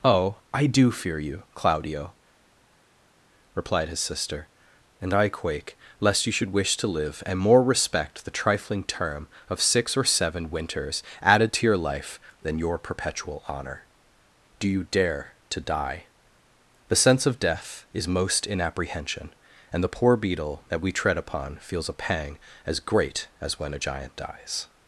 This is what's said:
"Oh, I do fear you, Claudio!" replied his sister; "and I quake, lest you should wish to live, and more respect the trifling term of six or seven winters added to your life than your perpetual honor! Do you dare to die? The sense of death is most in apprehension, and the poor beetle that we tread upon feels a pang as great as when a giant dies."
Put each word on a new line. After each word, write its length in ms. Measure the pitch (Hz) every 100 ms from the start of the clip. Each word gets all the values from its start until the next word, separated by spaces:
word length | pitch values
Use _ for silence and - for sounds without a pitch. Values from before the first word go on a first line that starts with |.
"Oh, 360 | 135 95 95 - _
I 140 | -
do 240 | 143 135 127
fear 280 | - 92 78
you, 240 | 76 69 -
Claudio!" 600 | - 92 78 78 76 73 - _ _ _ _ _ _ _ _ _ _ _ _ _
replied 340 | - - 87 80
his 120 | 85
sister; 500 | - 80 - 73 - _ _ _ _ _
"and 140 | 92
I 160 | 98 104
quake, 480 | - 87 73 - - - -
lest 260 | 104 101
you 60 | -
should 240 | - 98
wish 240 | 98 95 -
to 100 | 107
live, 340 | 80 76 - 90
and 120 | 92
more 240 | 101 127
respect 600 | 127 131 - 82 73 -
the 60 | -
trifling 520 | - 107 104 - 101
term 460 | - - 85 73 80 - -
of 100 | 92
six 380 | - 120 117 -
or 80 | 123
seven 440 | - 85 87 82
winters 540 | 80 82 - 73 - - -
added 300 | 98 107 113
to 140 | - 117
your 100 | 98
life 420 | 78 71 - - - _
than 160 | 78 80
your 200 | 82 85
perpetual 680 | - - 82 - - 71 -
honor! 420 | 69 67 71 - _ _ _ _ _ _ _
Do 120 | 101
you 140 | 95
dare 520 | 87 98 90 73 - _ _
to 100 | -
die? 460 | 76 76 71 73 - _ _ _ _ _ _ _ _
The 80 | -
sense 300 | 131 131 143
of 140 | 120
death 440 | 85 80 - - -
is 160 | - 82
most 380 | 90 95 - -
in 160 | 98
apprehension, 760 | 82 - 85 85 - - 76 - _ - -
and 100 | 90
the 100 | 90
poor 220 | - 123 120
beetle 480 | 104 85 76 71 -
that 120 | 82
we 120 | 92
tread 240 | - 104 85
upon 400 | - 78 69 73
feels 320 | - 87 78
a 40 |
pang 440 | - - 85 73 73 - - -
as 140 | 78
great 480 | - 107 73 - - _
as 180 | - -
when 140 | 73
a 60 | 71
giant 360 | - 67 65
dies." 540 | - - - - - - _